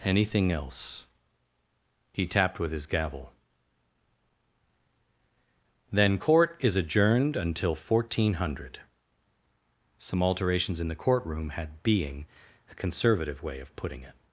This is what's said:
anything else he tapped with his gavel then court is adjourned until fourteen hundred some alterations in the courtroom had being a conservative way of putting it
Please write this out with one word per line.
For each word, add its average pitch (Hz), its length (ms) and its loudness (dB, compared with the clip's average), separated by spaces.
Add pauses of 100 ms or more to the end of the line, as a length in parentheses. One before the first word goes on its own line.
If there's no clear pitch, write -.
anything 98 480 2
else - 540 -8 (1080)
he 92 140 -2
tapped 92 320 2
with 82 120 -2
his 76 140 -6
gavel 71 480 -4 (2500)
then 101 260 4
court 160 460 4
is 101 160 2
adjourned 107 600 2
until 85 380 0
fourteen 110 600 0
hundred 80 460 -6 (1160)
some - 240 -2
alterations 90 580 0
in 85 80 -2
the 80 60 -4
courtroom 80 560 -2
had 78 320 -10
being 76 440 0 (440)
a - 40 -20
conservative 85 680 0
way 69 180 -6
of 67 140 -16
putting 65 280 -10
it 65 120 -18 (180)